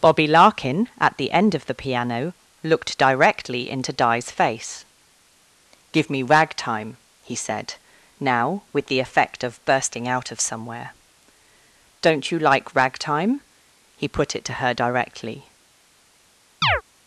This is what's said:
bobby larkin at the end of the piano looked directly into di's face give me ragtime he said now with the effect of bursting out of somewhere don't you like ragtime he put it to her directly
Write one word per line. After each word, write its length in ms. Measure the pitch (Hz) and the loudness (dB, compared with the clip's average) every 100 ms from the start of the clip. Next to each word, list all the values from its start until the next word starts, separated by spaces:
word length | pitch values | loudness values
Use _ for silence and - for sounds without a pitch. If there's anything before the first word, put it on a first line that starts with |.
bobby 240 | 165 156 | 6 4
larkin 640 | 151 160 202 - 131 151 240 - | 4 8 6 6 -4 -2 -4 0
at 200 | 160 - | -2 0
the 140 | 139 | -2
end 220 | 165 208 | 2 2
of 140 | 160 - | 0 -6
the 80 | |
piano 580 | 127 139 123 120 117 160 - _ _ | -6 -4 -2 -2 -4 -4 -8 _ _
looked 340 | 160 160 - - | -2 0 -2 2
directly 720 | 135 131 156 - - 123 131 | 2 6 2 2 -8 -8 -6
into 240 | 131 127 | -6 -6
di's 380 | 135 123 117 - | 0 2 2 -4
face 540 | - 160 113 - - - _ _ _ _ _ _ _ _ _ _ | -2 -2 -2 -12 -16 -20 _ _ _ _ _ _ _ _ _ _
give 180 | 160 - | -2 0
me 140 | 135 | -4
ragtime 720 | 127 151 156 - - 110 110 123 _ _ | 4 4 4 -2 -6 -6 -8 -16 _ _
he 140 | - | -12
said 400 | 120 - 107 - - _ _ _ _ | -10 -6 -8 -8 -16 _ _ _ _
now 440 | 139 120 127 196 _ | 0 0 0 -4 _
with 140 | 143 - | -6 -2
the 120 | 131 | -4
effect 440 | 127 - 131 - | 0 0 0 -4
of 200 | 123 - | -8 -6
bursting 440 | - 135 - 117 120 | 0 0 0 -8 -4
out 240 | 127 - | -4 -6
of 100 | 117 | -6
somewhere 540 | - 113 117 117 131 - _ _ _ _ _ _ _ _ _ _ | -6 -6 -12 -12 -14 -18 _ _ _ _ _ _ _ _ _ _
don't 300 | 170 160 - | 0 0 -2
you 80 | 165 | 0
like 360 | 151 135 - | 4 2 2
ragtime 680 | 135 131 - - 147 196 277 _ _ _ _ _ | 0 0 -2 -4 0 0 -2 _ _ _ _ _
he 120 | _ 147 | _ -6
put 280 | - 147 | -2 -4
it 80 | - | -4
to 80 | - | -8
her 200 | - 127 | -2 -2
directly 760 | 120 120 123 - - 113 135 - _ _ _ _ _ _ _ _ _ _ _ 960 587 _ _ | 0 0 -2 -4 -8 -14 -14 -20 _ _ _ _ _ _ _ _ _ _ _ -2 -2 _ _